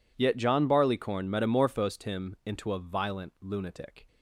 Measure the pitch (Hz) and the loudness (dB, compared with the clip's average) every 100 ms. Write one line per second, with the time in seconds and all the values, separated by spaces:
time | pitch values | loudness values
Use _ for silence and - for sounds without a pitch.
0 | _ - 127 120 120 135 147 143 139 117 | _ 0 0 2 2 2 4 4 4 2
1 | - 98 95 107 113 123 135 - 101 - | -2 -4 -2 0 2 4 2 2 -2 -2
2 | 104 95 92 95 - 101 110 95 87 95 | -8 -6 -8 -8 -10 -6 -4 -6 -4 -2
3 | 101 98 87 _ 95 101 92 - - - | -2 -4 -8 _ -6 -4 -6 -10 -16 -16
4 | - _ | -20 _